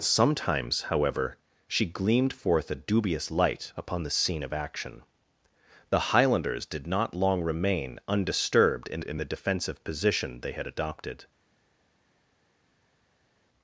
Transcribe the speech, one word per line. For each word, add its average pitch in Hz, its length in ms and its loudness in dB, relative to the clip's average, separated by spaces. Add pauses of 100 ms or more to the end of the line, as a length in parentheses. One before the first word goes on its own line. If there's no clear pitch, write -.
Sometimes, 80 880 2
however, 69 480 0 (300)
she - 180 0
gleamed 110 480 2
forth 82 380 2
a 78 40 -2
dubious 90 540 0
light 80 480 0
upon 87 240 -4
the 76 80 -4
scene 80 320 -2
of 67 100 -6
action. 71 520 -8 (880)
The - 180 2
Highlanders 90 560 4
did 76 220 -8
not 98 260 -2
long 92 300 2
remain 82 640 0
undisturbed 87 800 2
in 82 160 -4
in 76 140 -6
the 78 140 -4
defensive 90 520 -4
position 78 560 -2
they 67 140 -6
had 71 120 -6
adopted. 69 600 -6 (2500)